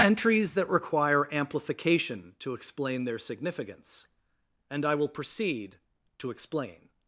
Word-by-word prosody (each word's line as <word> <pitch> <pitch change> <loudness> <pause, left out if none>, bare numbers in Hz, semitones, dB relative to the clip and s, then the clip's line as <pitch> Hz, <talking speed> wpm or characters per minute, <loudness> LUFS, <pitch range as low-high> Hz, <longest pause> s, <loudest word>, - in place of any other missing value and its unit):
entries 220 -2 +6
that 190 -3 +2
require 150 -4 +3
amplification 145 - 0
to 130 -2 -5
explain 130 0 -3
their 115 -2 -3
significance, - - -6 0.6
and 145 +1 -3
I 150 0 +3
will 145 0 +1
proceed 135 - -2 0.4
to - - -5
explain. - - -6
145 Hz, 120 wpm, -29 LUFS, 130-170 Hz, 0.6 s, entries